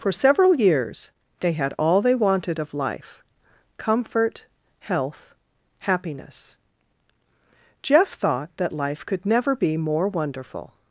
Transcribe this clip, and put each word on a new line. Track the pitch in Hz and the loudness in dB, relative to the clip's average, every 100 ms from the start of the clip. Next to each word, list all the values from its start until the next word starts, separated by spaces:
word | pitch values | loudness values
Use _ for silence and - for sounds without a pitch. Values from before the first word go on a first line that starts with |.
For | 202 | -4
several | - 269 285 370 | 2 2 6 4
years, | 294 202 147 120 - - _ _ _ | 6 4 2 -2 -8 -16 _ _ _
they | 175 | -4
had | 160 139 - | -2 -4 0
all | 156 185 | 2 2
they | 247 | 2
wanted | 254 202 190 180 165 | 2 2 0 -2 -6
of | 151 | -6
life | 143 135 82 - - _ _ _ _ _ - | -4 -4 -6 -12 -20 _ _ _ _ _ -8
comfort, | - 226 226 226 226 - _ _ _ _ | -2 -2 0 0 0 -4 _ _ _ _
health, | - 175 135 - - _ _ _ _ _ | -4 -2 -2 -6 -20 _ _ _ _ _
happiness. | - 180 180 139 - - - - _ _ _ _ _ _ _ _ _ _ _ _ | -2 -2 -2 -10 -14 -18 -20 -20 _ _ _ _ _ _ _ _ _ _ _ _
Jeff | - 294 392 | 4 4 4
thought | - 175 131 151 - | 0 -2 -2 -6 -4
that | 180 | -4
life | 151 143 151 | -2 -6 -6
could | - 185 196 | -6 -4 0
never | 226 262 | 0 0
be | 262 160 160 | 0 0 0
more | 156 151 196 | 0 0 0
wonderful. | 180 151 131 127 90 67 _ _ | -2 -4 -6 -10 -12 -14 _ _